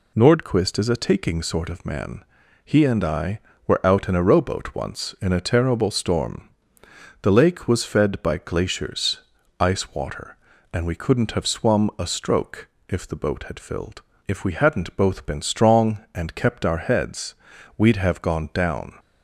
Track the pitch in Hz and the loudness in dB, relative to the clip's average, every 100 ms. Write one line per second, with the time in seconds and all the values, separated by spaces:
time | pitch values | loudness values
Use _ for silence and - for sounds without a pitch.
0 | _ - 127 165 - 95 90 - 110 117 | _ 6 6 6 2 -2 -2 -2 -2 -2
1 | - 190 - 82 - 82 82 85 80 73 | 0 0 0 -4 -4 -4 -6 -8 -8 -8
2 | 50 - _ _ _ _ - 147 143 113 | -8 -12 _ _ _ _ 0 2 4 2
3 | 85 76 80 104 _ _ - - 92 98 | 0 -2 -4 -8 _ _ 0 2 4 2
4 | - 90 90 160 131 - - - 50 - | 2 0 4 4 2 -8 -6 -8 -8 -8
5 | - - 98 90 - 120 131 117 101 - | -12 -4 0 0 2 0 2 0 -2 -2
6 | - 82 58 50 - _ _ _ - - | 0 0 -2 -8 -18 _ _ _ -20 -20
7 | - _ 104 101 170 175 - 120 - 107 | -20 _ 4 6 6 2 0 0 2 2
8 | 104 98 - 78 - 85 92 - 73 - | 2 0 -4 -4 -2 -2 0 -4 -8 -4
9 | - - _ _ _ _ 92 92 - 78 | -4 -6 _ _ _ _ 0 0 -6 -8
10 | 67 - - - _ _ _ 90 85 82 | -8 -10 -16 -20 _ _ _ -6 -4 -4
11 | - 123 110 - - - 117 104 107 - | 0 0 0 -2 -4 -2 2 2 2 -2
12 | 87 - - 107 - - - _ - 92 | -8 -6 -2 -2 -2 -14 -18 _ -8 -8
13 | - - 76 64 - - - 50 - - | -6 -6 -6 -6 -10 -16 -10 -10 -10 -16
14 | _ _ - 95 98 87 151 98 85 - | _ _ -8 -4 -4 0 0 0 -6 0
15 | 98 - - 73 - - 110 113 113 104 | 0 0 -8 -8 -6 2 4 6 2 -2
16 | _ - 82 - 123 - 87 82 - 113 | _ -8 -8 -2 -4 -2 -2 -2 0 -2
17 | 60 - - - _ - - - 110 92 | -2 -8 -14 -16 _ -20 -20 2 4 4
18 | 92 85 90 80 78 - 87 64 50 - | 0 0 -2 -2 -4 -2 -2 -2 -10 -18
19 | _ _ | _ _